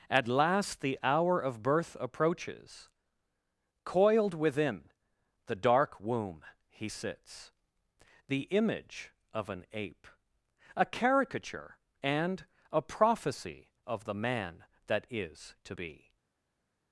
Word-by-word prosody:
At 130 -3 +5
last 160 +10 +3
the 135 -2 -1
hour 170 +7 +4
of 130 -7 -4
birth 150 +6 +2
approaches; 155 +7 -3 0.9
coiled 205 +2 +5
within, 150 - 0 0.6
the - - -4
dark 125 +8 +4
womb 100 -7 -4 0.3
he 110 - -9
sits, - - -10 0.8
the 135 0 -1
image 205 +3 -1 0.2
of 110 -1 -5
an 90 -4 -8
ape; 105 -7 -9 0.7
a - - +4
caricature 260 +3 0 0.2
and, 155 +4 0 0.3
a 155 - +3
prophecy 215 - 0
of 115 -3 -6
the 105 - -4
man 105 -5 -3 0.2
that - - 0
is - - -8
to - - -10
be. - - -11
140 Hz, 110 wpm, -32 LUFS, 115-175 Hz, 0.9 s, At